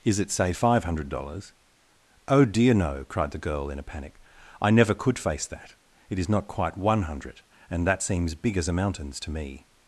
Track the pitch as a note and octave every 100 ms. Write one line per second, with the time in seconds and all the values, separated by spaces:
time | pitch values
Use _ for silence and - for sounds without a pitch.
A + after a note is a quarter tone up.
0 | A#2+ G2+ F#2+ - F#2 F2 A#2+ A#2+ F2 D#2+
1 | C#2+ C2+ C#2 E2+ - _ _ _ _ _
2 | _ _ - C#3 C3 G2 A#2+ A2 D#2+ C#2
3 | C2+ - D2 D#2 D#2+ D2 C#2+ C#2+ - D#2
4 | C#2 - - - - - G#2 A2+ G#2+ G2+
5 | C3 A#2+ - D2+ - - - _ _ _
6 | _ F#2+ F2 G#2 - - E2+ - G2+ A2
7 | D#2+ D2 C2 - _ _ - F2 F2 F#2
8 | - F2+ E2+ D2+ A#2+ F#2+ F2 F2 G2 F2+
9 | C#2+ C#2 - D#2 C#2+ C2+ _ _